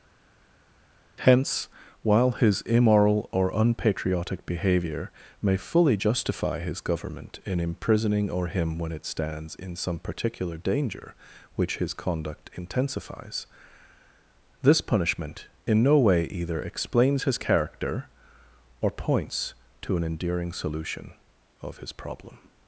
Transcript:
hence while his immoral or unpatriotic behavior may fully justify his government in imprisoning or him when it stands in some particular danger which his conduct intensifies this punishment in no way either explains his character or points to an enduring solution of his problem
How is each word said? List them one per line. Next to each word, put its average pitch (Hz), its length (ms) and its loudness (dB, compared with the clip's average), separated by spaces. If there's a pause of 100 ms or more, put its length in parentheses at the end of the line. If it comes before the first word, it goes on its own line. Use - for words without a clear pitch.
(1200)
hence - 480 4 (360)
while 117 280 4
his 107 300 2
immoral 107 680 4
or 92 200 2
unpatriotic 98 920 0
behavior 87 680 0 (300)
may 95 160 2
fully 151 400 2
justify 87 640 -2
his 85 220 -6
government - 640 -6
in 92 160 -2
imprisoning 104 680 0
or 90 180 -2
him 82 300 -2
when 82 140 -4
it 78 140 -8
stands 78 500 -6
in 90 220 -10
some 85 240 -4
particular 90 580 -4
danger - 560 -4 (400)
which - 240 -2
his 85 160 -2
conduct 80 600 -6
intensifies - 920 -6 (1160)
this 143 180 6
punishment 85 680 -2 (200)
in 110 160 4
no 147 160 6
way 92 260 6
either 85 340 -4
explains 131 640 0
his - 160 -2
character 82 720 -2 (680)
or 104 100 2
points - 640 -4 (280)
to 95 140 -2
an 85 60 0
enduring 87 500 -2
solution 78 640 -8 (460)
of 78 180 -10
his - 140 -14
problem - 580 -14 (180)